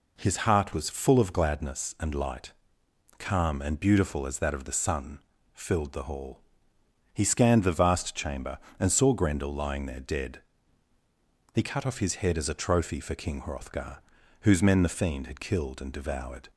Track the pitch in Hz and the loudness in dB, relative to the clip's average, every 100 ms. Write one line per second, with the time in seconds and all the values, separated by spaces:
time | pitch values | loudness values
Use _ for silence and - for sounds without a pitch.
0 | _ _ 104 - - 101 95 82 - - | _ _ -2 0 2 2 2 -4 -6 -2
1 | - 131 95 90 78 73 71 69 - - | 4 4 4 2 0 0 -6 -8 -10 -6
2 | 80 71 69 64 - _ _ _ _ _ | -4 -2 -4 -6 -14 _ _ _ _ _
3 | _ _ - 95 82 69 73 76 98 101 | _ _ -2 2 2 0 -2 0 4 6
4 | 92 76 67 65 78 71 65 - - 78 | 4 -2 -6 -2 -2 -2 -6 -4 -2 -4
5 | 69 73 _ _ _ - - 90 71 - | -6 -16 _ _ _ -18 -2 -2 -2 -8
6 | 67 69 67 - _ _ _ _ _ _ | -8 -8 -10 -16 _ _ _ _ _ _
7 | _ - 101 - 120 117 92 85 90 90 | _ -2 0 4 6 8 4 4 4 4
8 | - - 78 67 65 65 - - 98 - | -2 -6 -6 -6 -8 -12 -16 -2 0 4
9 | 135 113 82 73 71 71 71 69 67 64 | 4 4 0 0 -4 -4 -4 -4 -6 -10
10 | 67 73 64 - _ _ _ _ _ _ | -6 -6 -6 -10 _ _ _ _ _ _
11 | _ _ _ _ _ - - 143 127 - | _ _ _ _ _ -4 -2 -4 -4 -2
12 | 95 - 92 82 76 73 - 87 82 71 | -4 0 0 0 -2 -6 0 0 0 -6
13 | - 78 - 71 - 67 - - - - | -6 -8 -6 -8 -8 -10 -8 -10 -10 -14
14 | _ _ _ _ 110 92 101 95 87 - | _ _ _ _ 4 6 6 6 4 2
15 | 92 69 65 73 - 95 69 67 67 73 | -2 -2 -8 -12 -4 -4 -4 -8 -10 -8
16 | 73 67 62 - - | -6 -6 -8 -14 -16